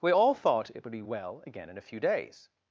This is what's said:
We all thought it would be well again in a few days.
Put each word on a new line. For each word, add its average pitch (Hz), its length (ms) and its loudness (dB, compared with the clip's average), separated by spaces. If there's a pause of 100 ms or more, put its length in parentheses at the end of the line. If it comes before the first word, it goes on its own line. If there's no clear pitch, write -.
We 175 100 2
all 220 240 6
thought 123 360 0
it - 180 -14
would 120 60 -10
be 113 100 -8
well 104 460 -8
again 92 240 -14
in 92 60 -14
a 104 100 -16
few 110 120 -12
days. 143 500 -4 (220)